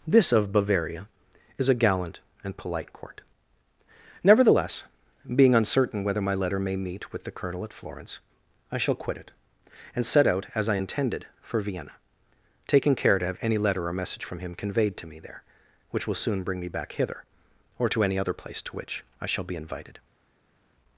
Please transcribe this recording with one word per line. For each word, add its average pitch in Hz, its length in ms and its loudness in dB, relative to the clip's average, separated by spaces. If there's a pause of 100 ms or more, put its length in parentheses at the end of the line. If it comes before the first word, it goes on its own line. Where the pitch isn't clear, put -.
This 190 240 8
of 104 200 2
Bavaria 95 560 0 (520)
is 127 100 4
a 131 60 4
gallant 95 460 0 (220)
and 98 140 -8
polite 85 340 -6
court. - 300 -18 (1000)
Nevertheless, 196 600 6 (500)
being 127 180 8
uncertain 113 500 2
whether 101 180 -2
my 98 120 -2
letter 95 240 -2
may 95 180 -2
meet 95 380 -8
with 90 100 -8
the - 80 -8
Colonel 90 320 -8
at 107 80 -10
Florence, - 480 -12 (520)
I 127 80 -4
shall 123 160 0
quit - 220 -6
it, - 140 -18 (640)
and 123 80 0
set 147 220 6
out, 95 300 0
as 107 120 0
I 104 100 0
intended, 98 500 -4 (160)
for - 180 -2
Vienna; 92 320 -6 (720)
taking 143 300 4
care 101 220 2
to 90 80 -2
have 92 160 -6
any 113 160 0
letter 95 300 0
or 87 60 -4
message 90 300 -6
from 87 160 -10
him 87 160 -8
conveyed 104 420 0
to 82 100 -14
me 80 120 -16
there: - 240 -18 (460)
which - 180 -4
will 101 80 -2
soon 98 280 0
bring 92 180 -6
me 87 80 -8
back 80 240 -8
hither, - 320 -4 (520)
or 120 120 0
to 110 140 0
any 98 140 0
other 95 160 -2
place - 280 -10
to - 140 -10
which - 280 -10 (160)
I 92 60 -8
shall 92 180 -4
be 90 140 -6
invited. 78 420 -10 (1000)